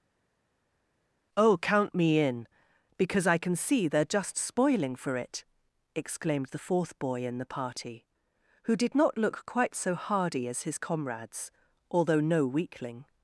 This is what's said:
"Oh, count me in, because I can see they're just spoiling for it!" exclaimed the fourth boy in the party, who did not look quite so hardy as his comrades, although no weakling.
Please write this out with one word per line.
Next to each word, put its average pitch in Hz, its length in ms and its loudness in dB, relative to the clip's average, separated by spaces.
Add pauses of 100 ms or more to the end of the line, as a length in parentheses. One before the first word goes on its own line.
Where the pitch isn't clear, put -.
(1400)
"Oh, 208 200 6
count 208 380 2
me 160 260 4
in, 123 280 0 (500)
because 185 300 2
I 170 100 4
can 180 180 0
see 185 320 0
they're 156 300 2
just - 180 -4
spoiling 233 600 0
for 131 200 -4
it!" - 280 -8 (520)
exclaimed 143 520 -2
the 151 100 -10
fourth - 400 -2
boy 127 260 -4
in 123 140 -4
the 127 80 -6
party, 120 600 -8 (580)
who 226 120 2
did 240 200 -2
not 302 220 4
look - 280 -2
quite - 300 -2
so 185 180 -2
hardy 175 540 -2
as 123 160 -6
his 156 160 -6
comrades, 127 720 -6 (400)
although 165 280 4
no 156 280 2
weakling. 127 580 -6 (180)